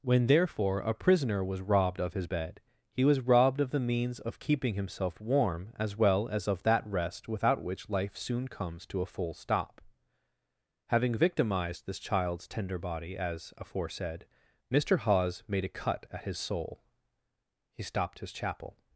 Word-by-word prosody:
When 125 -2 +4
therefore 120 - +4
a 110 +3 -1
prisoner 125 - +4
was 95 0 -4
robbed 95 -2 +3
of 90 +3 -2
his 95 -3 -2
bed, 85 -2 -5 0.3
he 130 - -1
was 140 -1 +6
robbed 130 +3 +6
of 135 -3 +1
the 145 - +1
means 120 -1 -1
of 115 +2 -7
keeping 135 -8 0
himself 95 -2 -4
warm 110 -5 +1
as 105 -1 -3
well 105 0 +4
as 105 -2 -3
of 95 -2 0
that 110 0 +4
rest 90 0 -3
without 110 -2 +2
which 95 +3 -6
life 100 -1 -2
soon 125 +1 -3
comes 85 -7 -8
to 95 - -3
a 90 - -2
full 85 -5 -5
stop. - - -2 1.1
Having 120 0 +2
victimized 100 - +1
this 95 0 -5
child's 90 -3 -1
tender 95 -4 -5
body 85 +2 -6
as 85 -3 -5
aforesaid 80 -1 -6 0.4
Mister 145 +3 +4
Hawes 95 -6 +2
made 100 -2 -1
a - - -3
cut - - -4
at - - -9
his - - -4
soul. - - -4 0.9
He - - -10
stopped - - -3
his - - -9
chapel. - - -6
100 Hz, 170 wpm, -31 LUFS, 90-120 Hz, 1.1 s, was